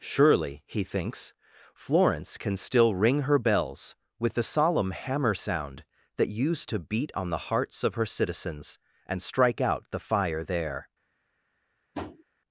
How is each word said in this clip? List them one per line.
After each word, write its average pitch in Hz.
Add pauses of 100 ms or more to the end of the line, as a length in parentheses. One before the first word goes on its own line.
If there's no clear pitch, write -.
"Surely," 90
he 104
thinks, - (440)
"Florence 131
can 101
still 117
ring 120
her 143
bells 95 (220)
with 117
the 120
solemn 147
hammer 131
sound 73 (320)
that -
used 135
to 110
beat 110
on 92
the 82
hearts -
of 110
her 113
citizens 85 (260)
and 92
strike 123
out 92
the 95
fire 87
there. 80 (1600)